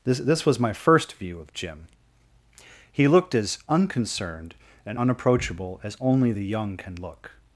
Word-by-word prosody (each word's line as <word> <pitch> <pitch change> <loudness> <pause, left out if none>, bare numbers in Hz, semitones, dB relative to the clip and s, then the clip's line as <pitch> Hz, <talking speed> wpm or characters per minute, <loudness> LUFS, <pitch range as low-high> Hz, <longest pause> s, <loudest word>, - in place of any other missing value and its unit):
This 130 0 0
this 160 +4 +1
was 140 -6 +3
my 115 -3 0
first 160 +4 +3
view 90 -4 -11
of 75 -3 -20
Jim. 80 -2 -10 1.0
He 140 -1 +4
looked 180 -1 +5
as 105 -6 -1
unconcerned 110 - -2 0.3
and - - -9
unapproachable 120 -7 -1
as 105 -1 -10
only 130 -2 +3
the 100 -2 -5
young 105 -2 -5
can 90 0 -13
look. 90 -1 -15
110 Hz, 160 wpm, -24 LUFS, 90-130 Hz, 1.0 s, looked